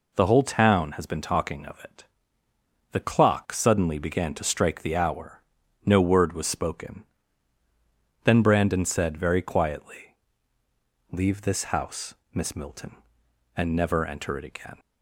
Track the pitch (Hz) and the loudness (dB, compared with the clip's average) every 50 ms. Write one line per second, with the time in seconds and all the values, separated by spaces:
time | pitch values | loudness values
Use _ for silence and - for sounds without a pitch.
0 | _ _ _ - 98 90 113 139 135 - - - 113 110 104 87 78 73 - - | _ _ _ 2 4 6 6 4 4 2 0 4 4 4 4 4 0 -4 -8 -12
1 | - - 85 78 - - 90 82 - - 76 73 73 71 - - - - _ - | -10 -8 -8 -8 -4 -2 -2 -2 -2 -4 -10 -10 -10 -14 -16 -16 -20 -20 _ -20
2 | - _ _ _ _ _ _ _ _ _ _ _ _ _ _ _ _ _ - - | -20 _ _ _ _ _ _ _ _ _ _ _ _ _ _ _ _ _ -8 -6
3 | - - - - 156 113 71 - - - - - - 120 110 101 92 82 78 76 | -6 -2 2 4 4 4 4 0 -6 -10 -8 0 2 4 4 4 2 0 -2 -4
4 | 76 80 - 95 87 78 73 - - - - - 101 82 - - - 80 78 87 | -6 -6 -4 -4 -4 -4 -6 -6 -6 -6 0 0 0 0 0 -4 -6 -4 -2 0
5 | 87 80 73 - - - - _ _ _ _ _ _ _ _ _ _ 104 101 98 | 0 -2 -2 -6 -12 -16 -20 _ _ _ _ _ _ _ _ _ _ 4 4 6
6 | 92 87 92 92 87 80 82 82 80 - - _ 90 82 80 - - - - 95 | 6 6 6 4 4 2 0 -6 -6 -6 -4 _ -4 -6 -6 -8 -14 -14 -14 -16
7 | 107 _ _ _ _ _ _ _ _ _ _ _ _ _ _ _ _ _ _ _ | -20 _ _ _ _ _ _ _ _ _ _ _ _ _ _ _ _ _ _ _
8 | _ _ _ _ _ 117 113 117 107 107 104 104 101 101 98 92 90 - - - | _ _ _ _ _ 4 4 6 6 6 6 6 4 2 2 0 -2 -2 -2 -2
9 | 85 80 76 78 92 85 87 92 - - - 95 80 78 73 71 - - - - | -2 -2 -2 -2 0 0 0 0 -2 0 0 0 0 0 -4 -8 -12 -18 -20 -20
10 | - _ _ _ _ _ _ _ _ _ _ _ _ _ _ _ _ _ _ _ | -20 _ _ _ _ _ _ _ _ _ _ _ _ _ _ _ _ _ _ _
11 | _ _ - 85 95 98 95 98 - 101 98 - - - - 78 67 - - - | _ _ -6 -2 0 0 -2 -2 -4 -4 -4 -4 -4 -2 -4 -4 -4 -6 -10 -14
12 | - - - _ _ _ _ 90 85 - - - 71 71 - - - - - _ | -14 -14 -18 _ _ _ _ -6 -6 -6 -8 -10 -12 -12 -14 -16 -16 -16 -18 _
13 | _ _ _ _ _ _ _ _ _ _ _ - 85 82 82 85 85 80 87 82 | _ _ _ _ _ _ _ _ _ _ _ -4 -2 -2 0 0 0 0 0 -2
14 | 80 80 71 71 - - 73 67 - 64 _ - - - - _ _ _ _ _ | -2 -4 -8 -10 -8 -8 -8 -8 -10 -14 _ -18 -18 -18 -20 _ _ _ _ _